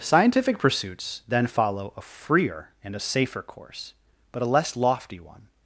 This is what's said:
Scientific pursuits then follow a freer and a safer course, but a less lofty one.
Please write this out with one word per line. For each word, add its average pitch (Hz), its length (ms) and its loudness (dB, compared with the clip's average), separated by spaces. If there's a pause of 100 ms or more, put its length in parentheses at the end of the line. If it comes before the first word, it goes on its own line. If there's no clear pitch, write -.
Scientific 240 540 4
pursuits - 680 -2
then 120 180 2
follow 101 500 -2
a - 60 -14
freer 123 680 -2 (140)
and 101 120 -10
a 104 40 -8
safer 131 440 -2
course, - 500 -18 (380)
but 123 100 -6
a 120 60 -2
less 143 280 2
lofty - 440 -2
one. 85 320 -20 (140)